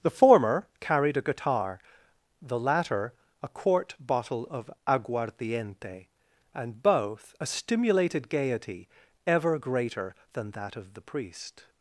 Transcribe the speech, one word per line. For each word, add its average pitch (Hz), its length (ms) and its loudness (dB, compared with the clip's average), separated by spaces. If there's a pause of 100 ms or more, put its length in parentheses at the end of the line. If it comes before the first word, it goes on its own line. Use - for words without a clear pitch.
The 165 80 2
former 180 560 8 (120)
carried 147 380 2
a 131 40 0
guitar, 110 580 -2 (640)
the 123 180 -6
latter 123 540 -2 (280)
a 143 60 -10
quart - 520 -2
bottle 123 500 -2
of 127 200 -10 (180)
aguardiente, 113 1200 -4 (460)
and 120 280 -10
both 113 580 0
a 156 60 -4
stimulated 190 840 0
gaiety 117 580 -4 (380)
ever 165 320 2
greater 123 600 -4 (180)
than 107 180 -6
that 101 240 -10
of 98 180 -14
the 107 80 -16
priest. - 640 -12 (180)